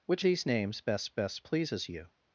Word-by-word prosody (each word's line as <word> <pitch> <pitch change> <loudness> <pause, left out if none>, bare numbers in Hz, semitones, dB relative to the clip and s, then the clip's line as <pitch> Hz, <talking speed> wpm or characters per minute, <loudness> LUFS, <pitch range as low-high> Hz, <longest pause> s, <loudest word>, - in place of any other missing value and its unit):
Which 180 +2 +2
these 180 -3 +4
names 110 -4 +1
best 105 -3 -1
best 95 -1 -3
pleases 160 - -1
you'? 85 -1 -10
110 Hz, 180 wpm, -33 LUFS, 100-165 Hz, -, these